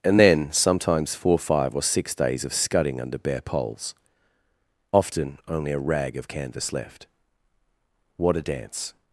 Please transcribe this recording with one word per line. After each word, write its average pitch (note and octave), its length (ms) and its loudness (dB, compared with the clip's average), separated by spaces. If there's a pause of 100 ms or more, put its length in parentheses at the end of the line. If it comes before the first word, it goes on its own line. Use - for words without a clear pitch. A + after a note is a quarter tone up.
And G2 160 6
then, D#2+ 340 8
sometimes E2 640 0
four, F2 220 2
five, C#2 380 0
or D2 80 -2
six - 320 -2
days C2 300 -2
of C2+ 80 -8
scudding C#2+ 480 -2
under B1+ 160 -8
bare C2+ 240 -4
poles. A1+ 540 -6 (1000)
Often C#2+ 540 0
only D#2 260 -4
a C#2+ 60 -2
rag C#2 360 -2
of B1+ 140 -10
canvas B1+ 420 -8
left. - 360 -10 (1080)
What F2 220 2
a E2 40 -2
dance! C2 520 -8 (200)